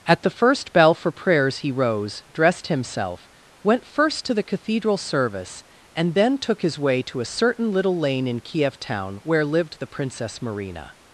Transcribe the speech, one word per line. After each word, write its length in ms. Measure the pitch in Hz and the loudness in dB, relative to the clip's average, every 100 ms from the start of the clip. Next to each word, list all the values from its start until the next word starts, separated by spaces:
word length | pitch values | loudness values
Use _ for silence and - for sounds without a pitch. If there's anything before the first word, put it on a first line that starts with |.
| - | 4
At 160 | 170 | 2
the 80 | 190 | 2
first 420 | - 240 277 - | 2 2 2 2
bell 220 | 180 160 | 6 6
for 160 | 170 175 | 6 -2
prayers 480 | - - 160 135 - | -2 2 4 2 0
he 120 | 147 | -4
rose, 520 | 127 123 107 104 - - | 0 0 0 -4 -8 -12
dressed 340 | - 160 180 - | 2 2 2 -4
himself, 640 | 147 120 - 95 90 - - - - | -4 -2 -6 -6 -8 -16 -20 -20 -4
went 240 | 202 240 | 0 0
first 400 | - - 311 - | 0 0 0 0
to 80 | - | -2
the 160 | 214 - | -2 -2
cathedral 480 | 196 - 220 214 196 | -6 -2 -2 0 -2
service, 680 | - 147 123 98 92 - - - - | -2 -2 -2 -4 -10 -16 -20 -20 -10
and 200 | - 170 | -2 0
then 240 | 165 233 277 | 4 2 2
took 240 | - 214 | -2 0
his 160 | 170 147 | -2 0
way 240 | 143 127 | 0 0
to 180 | - 131 | -2 -6
a 60 | 113 | -6
certain 440 | - 233 226 226 | 0 0 0 -2
little 280 | 190 190 180 | 0 0 0
lane 280 | 147 131 131 | 0 0 -2
in 140 | 120 | -4
Kiev 400 | - 160 139 - | -4 0 0 -2
town 400 | - 107 95 98 | -6 -6 -6 -8
where 200 | 151 160 | 0 0
lived 340 | 147 160 160 - | 2 0 -2 -8
the 80 | 131 | -12
Princess 540 | - 135 - 113 - | -6 -6 -4 -8 -6
Marina. 560 | 120 104 98 85 69 - - | -6 -6 -8 -10 -14 -20 -20